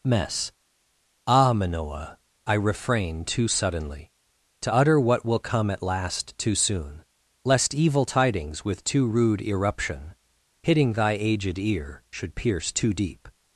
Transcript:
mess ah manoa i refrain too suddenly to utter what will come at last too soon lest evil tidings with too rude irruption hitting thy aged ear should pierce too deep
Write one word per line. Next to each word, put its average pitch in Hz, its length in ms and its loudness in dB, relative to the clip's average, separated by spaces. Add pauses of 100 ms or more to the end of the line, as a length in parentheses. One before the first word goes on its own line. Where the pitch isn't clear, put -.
mess - 480 -2 (760)
ah 131 260 6
manoa 82 640 -4 (300)
i 107 80 2
refrain 101 680 0
too 117 240 -2
suddenly 78 640 -4 (500)
to 107 120 -4
utter 143 300 4
what 120 240 2
will 113 160 0
come 107 300 0
at 95 120 -6
last 92 560 -4
too 107 160 0
soon 78 480 -4 (420)
lest 131 300 2
evil 143 300 4
tidings 95 600 0
with 98 200 -4
too 135 240 2
rude 113 340 2
irruption 95 720 -4 (480)
hitting 151 320 2
thy 107 200 0
aged 104 440 -2
ear 92 540 -4
should - 240 -10
pierce 98 360 -2
too 113 220 0
deep 92 340 -6 (280)